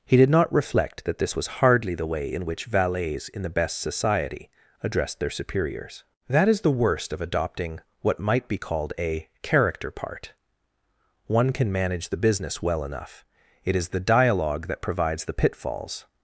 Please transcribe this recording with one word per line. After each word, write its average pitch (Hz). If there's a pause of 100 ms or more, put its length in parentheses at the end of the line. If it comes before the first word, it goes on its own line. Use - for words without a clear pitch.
He 131
did 131
not 160
reflect -
that -
this -
was -
hardly 113
the 80
way 80
in 92
which 82
valets 90
in -
the 87
best 82
society 78 (320)
addressed -
their 73
superiors. - (240)
That 160
is 214
the 156
worst 117
of 85
adopting 82 (200)
what -
might 107
be 101
called 76
a 80 (120)
character 101
part. - (920)
One 120
can 117
manage 92
the 90
business 92
well 82
enough; - (400)
it 92
is 87
the 92
dialogue 92
that 87
provides 82
the 76
pitfalls. - (180)